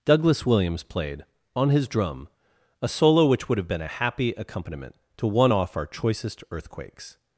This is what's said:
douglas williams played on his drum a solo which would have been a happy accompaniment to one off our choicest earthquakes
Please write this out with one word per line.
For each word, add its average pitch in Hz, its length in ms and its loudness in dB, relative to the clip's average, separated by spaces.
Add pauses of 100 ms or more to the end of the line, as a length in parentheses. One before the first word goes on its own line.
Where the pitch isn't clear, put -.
douglas 156 440 4
williams 92 360 2
played 73 420 -8 (300)
on 135 140 2
his 143 180 2
drum 76 400 -4 (540)
a 123 60 -4
solo 156 380 4
which 131 220 2
would 113 120 0
have 87 80 -6
been 85 160 -4
a 78 40 -8
happy 120 460 -4
accompaniment 80 640 -10 (240)
to - 80 -2
one 117 260 4
off 95 260 0
our - 100 -4
choicest - 680 -6
earthquakes - 680 -14 (180)